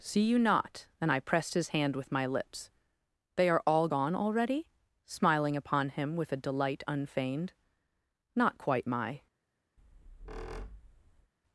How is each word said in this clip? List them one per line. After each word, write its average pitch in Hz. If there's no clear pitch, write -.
See 208
you 233
not," -
and 160
I 135
pressed -
his 170
hand 143
with 135
my 131
lips, -
"they 180
are 165
all 160
gone 147
already?" 233
smiling 151
upon 139
him 151
with 160
a 135
delight 139
unfeigned. 143
"Not 240
quite, 127
my 120